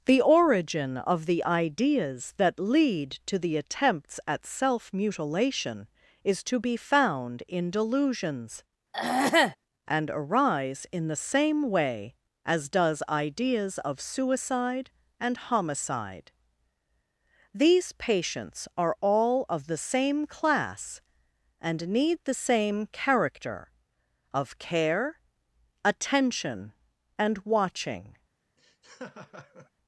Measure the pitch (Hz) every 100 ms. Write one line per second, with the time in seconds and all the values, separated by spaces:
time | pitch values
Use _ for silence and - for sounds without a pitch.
0 | - 262 240 320 339 202 160 160 135 127
1 | - 175 160 175 - 170 170 147 269 285
2 | 147 131 - - 180 - 196 294 302 175
3 | 139 - - 196 170 151 - - 277 165
4 | - - - 147 - - 269 233 - 190
5 | 208 180 151 165 269 - - 107 98 _
6 | _ _ - 190 - 247 240 233 - 285
7 | 247 139 123 120 - 175 175 202 220 269
8 | 285 233 170 135 113 - _ _ _ -
9 | - 247 269 330 240 - _ _ - 156
10 | 151 - 143 226 269 151 135 139 - 180
11 | 160 156 - 269 302 302 277 185 139 113
12 | 101 _ _ _ - 165 143 190 170 151
13 | - 151 151 147 254 240 196 - - 139
14 | - - 262 262 - 254 247 254 262 _
15 | _ _ 240 247 - 233 165 139 - 127
16 | 101 92 - _ _ _ _ _ _ _
17 | _ _ _ _ _ 196 302 359 - -
18 | - 196 - 135 95 - - - 170 -
19 | 202 214 233 254 - 165 139 160 - 254
20 | 277 285 302 - 311 262 110 95 - -
21 | _ _ _ _ _ _ 165 165 170 220
22 | 311 339 - 254 - 233 208 208 214 -
23 | - 254 151 - 127 101 - _ _ _
24 | _ _ _ 135 139 - - 170 156 175
25 | 277 330 _ _ _ _ _ _ 202 -
26 | - 277 254 - 156 107 104 _ _ _
27 | _ - 214 214 208 220 185 - 151 98
28 | 98 - _ _ _ _ _ _ - -
29 | 254 - - - - - 147 _